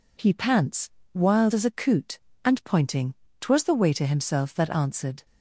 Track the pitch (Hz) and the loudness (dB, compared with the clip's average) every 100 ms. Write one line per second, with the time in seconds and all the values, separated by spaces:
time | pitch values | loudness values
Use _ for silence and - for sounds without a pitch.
0 | _ - 214 - 240 240 139 - - - | _ -2 0 0 0 2 0 -4 -12 -18
1 | - 180 180 214 220 214 233 - - 175 | -12 0 2 4 2 0 -2 -2 0 0
2 | - - _ - - 262 - 175 139 139 | -2 -18 _ -4 -2 -2 0 0 0 -2
3 | 127 - - _ - 285 320 277 180 143 | -6 -8 -20 _ 0 0 2 2 2 0
4 | 143 147 - 143 139 - - 160 139 - | 0 -2 -2 -2 -2 -2 -2 0 -2 -4
5 | 135 139 _ _ | -10 -10 _ _